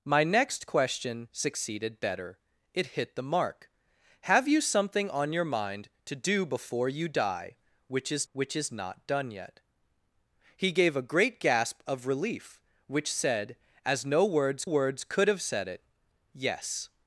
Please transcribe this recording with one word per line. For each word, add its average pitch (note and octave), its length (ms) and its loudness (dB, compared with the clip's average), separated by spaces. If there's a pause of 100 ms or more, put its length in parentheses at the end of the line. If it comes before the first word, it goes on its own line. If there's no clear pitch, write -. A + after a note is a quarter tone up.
My C#3+ 200 4
next G#3 420 2
question B2 640 0
succeeded A2 680 -4
better; F#2 400 -4 (340)
it F3 140 -2 (100)
hit B2+ 180 -4
the C3+ 60 -4
mark: C#3+ 480 -2 (520)
'Have A#3+ 260 4
you D4+ 120 4
something G3+ 520 0
on C#3+ 200 0
your E3+ 140 0
mind G#2 440 -4 (160)
to D3 100 -6
do F#3+ 300 0
before B2 440 -2
you D3+ 180 -4
die F#2+ 480 -2 (320)
which C3 240 -2
is C#3+ 220 -2
which C3+ 240 -4
is D3 160 -4
not G2 360 -10
done C#3 240 -2
yet?' F#2+ 300 -14 (960)
He F#3+ 140 0
gave E3+ 260 4
a C3+ 60 0
great F3+ 380 0
gasp A#2+ 460 2
of B2+ 200 -6
relief, C#3 540 -4 (280)
which D3+ 240 -2
said, A#2 440 0 (300)
as C3 180 0
no C#3+ 220 4
words C#3 380 2
words C3+ 380 0
could - 260 2
have G3 120 0
said G2 280 -4
it, F2+ 140 -10 (500)
Yes. - 560 -6 (180)